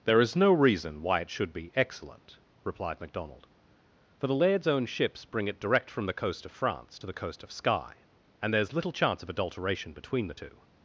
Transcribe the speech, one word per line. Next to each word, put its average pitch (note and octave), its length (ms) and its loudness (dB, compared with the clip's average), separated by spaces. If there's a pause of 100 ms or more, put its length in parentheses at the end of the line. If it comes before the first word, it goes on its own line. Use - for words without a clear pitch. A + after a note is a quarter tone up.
"There A2+ 160 6
is A#2 160 4
no G3 160 6
reason F#2 520 4
why F2 180 2
it F2 80 -8
should F2 240 -4
be E2 220 -10
excellent," - 640 -4 (240)
replied F2 360 -6
MacDonald, E2 480 -10 (680)
"for C#3+ 100 -2
the C3 60 0
laird's F3 340 2
own C3+ 200 2
ships - 380 -2
bring G#2+ 220 -2
it G2+ 140 -4
direct A#2 300 2
from G#2 160 -4
the F#2 60 -2
coast - 320 -4
of - 60 -14
France D#2 460 -4
to - 100 -12
the F#2 60 -8
coast - 300 -8
of - 80 -18
Skye, - 540 -2 (360)
and A2 140 0
there's G#2+ 180 2
little E3+ 200 -4
chance A#2 300 0
of F2 60 -10
adulteration F2+ 640 -4
between A2 360 -4
the D2+ 60 -10
two." - 300 -16 (220)